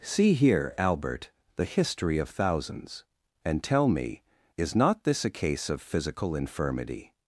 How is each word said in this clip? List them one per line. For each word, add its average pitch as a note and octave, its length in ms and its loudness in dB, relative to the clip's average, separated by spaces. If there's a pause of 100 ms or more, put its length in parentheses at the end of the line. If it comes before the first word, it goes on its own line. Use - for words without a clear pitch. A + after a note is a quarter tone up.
See G3+ 300 4
here, A2+ 460 4
Albert, D2 500 -2 (280)
the F2 80 0
history E2+ 520 0
of D2+ 100 0
thousands; - 760 -4 (400)
and D#2+ 180 0
tell C#3 240 2
me, C2 360 -2 (340)
is E2+ 180 -2
not D3 280 2
this - 220 0
a G#2 60 -2
case - 380 -4
of D2 120 -4
physical D#2 560 -4
infirmity? C2 760 -4 (160)